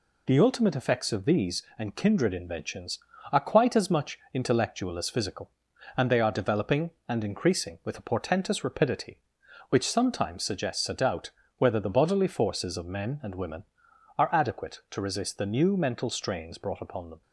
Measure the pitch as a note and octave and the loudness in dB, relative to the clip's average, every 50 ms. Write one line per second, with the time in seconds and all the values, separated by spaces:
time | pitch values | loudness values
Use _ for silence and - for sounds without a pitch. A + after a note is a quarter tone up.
0 | _ _ _ _ _ - C3 C#3 F#3+ B3+ C4 - A#3 G3 - C3 - - B2+ - | _ _ _ _ _ 2 6 6 6 6 4 4 2 2 2 0 0 0 0 0
1 | - - A#2+ G2+ G2 C3 F#3 D#3+ G2 F2+ F2 - - _ - - A2 G2+ - - | 0 -4 -4 -2 2 2 2 4 2 0 -4 -6 -10 _ -10 -8 -8 -8 -6 0
2 | - G#3 A3 F#3 B2 G2+ F#2 F2 F2 F2 F2 E2 D#2+ - - G2 F2 F2 - - | 2 4 4 4 2 0 0 -2 -6 -6 -8 -6 -6 -8 -12 -10 -10 -10 -12 -12
3 | _ _ - - - - - C#3+ - - - A3 A#3+ A#3+ - A3+ F#3 - F3 D3+ | _ _ -20 -20 -8 0 0 0 2 6 6 6 6 6 4 2 2 2 0 0
4 | C#3 - - _ - _ - C3 B2 - A#2+ A#2 A2 - - - G2+ F2+ F2 F2 | 0 -4 -12 _ -16 _ -6 -4 0 2 2 2 2 0 -2 -6 -6 -4 -4 -4
5 | F2 - - C#3 G2+ - - - - _ _ _ _ _ _ _ - - - - | -6 -2 -2 -2 -2 -2 -6 -10 -16 _ _ _ _ _ _ _ -20 -8 -2 0
6 | B2+ B2 B2 A#2 A2+ G#2+ G#2 A2 G2 - G#2+ G#2 G#2+ - C#3+ D3 E3 E3 _ _ | 2 4 4 4 4 2 2 0 0 0 0 0 2 2 0 0 0 -4 _ _
7 | _ - A#2+ A#2 G#2+ G#2 G2+ - - - F#3+ - - - - - _ A2 - - | _ -4 -2 -2 -2 -4 -6 2 2 2 2 2 -4 -8 -12 -8 _ -8 -8 -8
8 | - - A#2+ G#2+ - - F3+ F#3+ F#3 - G3+ - - C3 - - - C3 G#2 - | -4 -2 -2 -2 0 0 0 0 0 -2 -4 -4 -4 -6 0 2 2 2 2 -4
9 | - - - _ _ _ _ _ _ _ - - - _ - B2+ - - - A#3 | -6 -16 -18 _ _ _ _ _ _ _ -20 -20 -4 _ 2 2 2 2 2 2
10 | B3 B3+ - - G2+ D#2+ F2 F2 - - G#2 F#2 - F#2 - - - - F#2+ - | 2 2 0 -2 -4 -4 -4 -8 -6 -6 -4 -4 -4 -4 -4 -4 -4 -4 -2 0
11 | C3 B2+ F#2+ - - - _ _ _ _ _ _ C3+ B2 G#2+ A2 G2 G#2 F#2+ B2+ | 0 0 0 -2 -8 -12 _ _ _ _ _ _ 4 4 4 2 -2 2 4 4
12 | D3+ E3+ G3 G3 F#3+ F#3 - - A#2+ F#2+ - - - F2+ F2 F2+ F2 E2+ F#2 G2 | 4 4 2 0 0 0 0 0 0 0 0 -4 -6 -6 -6 -6 -6 -6 -6 -4
13 | G2+ A2+ D3 D3 C#3+ G#2 F#2 F2+ F#2+ E2 D#2 F2+ - _ _ _ _ _ _ _ | -4 -4 -6 -6 -8 -8 -6 -6 -6 -6 -6 -12 -14 _ _ _ _ _ _ _
14 | _ _ _ - D3 - - D#3+ D3 A2+ - - - - - - _ _ - A2 | _ _ _ 0 0 2 2 2 2 0 -2 -6 -10 -12 -12 -18 _ _ -6 -4
15 | G2 G2 F#2+ G2+ F2+ - - - G#2 G2+ G#2+ B2+ E3 F#3+ G3+ F#3 D#3 B2+ A#2 - | -4 -4 -4 -4 -6 -6 -6 -4 -4 -2 2 2 2 2 2 2 0 -2 -2 -4
16 | - A#2 - - - - G2 E2+ D#2+ E2 E2+ - - G2+ F2+ - - - - F#2+ | -4 -4 -4 -4 -4 -4 -6 -6 -8 -12 -14 -8 -6 -6 -6 -6 -10 -10 -10 -10
17 | F2 E2 D#2+ E2 _ _ | -10 -10 -16 -20 _ _